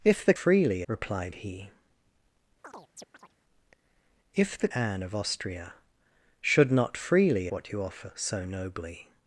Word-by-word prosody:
"If 215 -1 +4
the 195 - +8
freely," 175 - +3
replied 95 -5 -6
he. 100 -1 -12 2.7
"If 200 0 +2
the 215 - 0
Anne 105 -6 -2
of 90 - -11
Austria, 95 -4 -5 0.7
"should 145 -3 +5
not 125 -2 +2
freely 175 - +3
what - - -8
you 105 -1 -4
offer 95 -1 -10
so 90 - -4
nobly." 90 -2 -10
100 Hz, 115 wpm, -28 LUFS, 95-150 Hz, 2.7 s, the